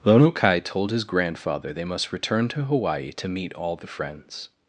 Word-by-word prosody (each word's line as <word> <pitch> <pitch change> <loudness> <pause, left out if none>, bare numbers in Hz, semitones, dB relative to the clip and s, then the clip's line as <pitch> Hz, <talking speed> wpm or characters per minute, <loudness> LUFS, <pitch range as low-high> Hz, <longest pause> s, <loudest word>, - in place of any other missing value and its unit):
Lono 120 +10 +9
kai 95 - +4
told 100 +3 -3
his 115 0 +1
grandfather 90 -5 -2
they 85 - -6
must 90 +1 -3
return 110 +5 0
to 145 +4 -3
Hawaii 130 - -1
to - - -7
meet 95 -1 -5
all 85 0 -4
the 75 - -16
friends. 75 +1 -9
95 Hz, 190 wpm, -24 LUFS, 85-115 Hz, -, Lono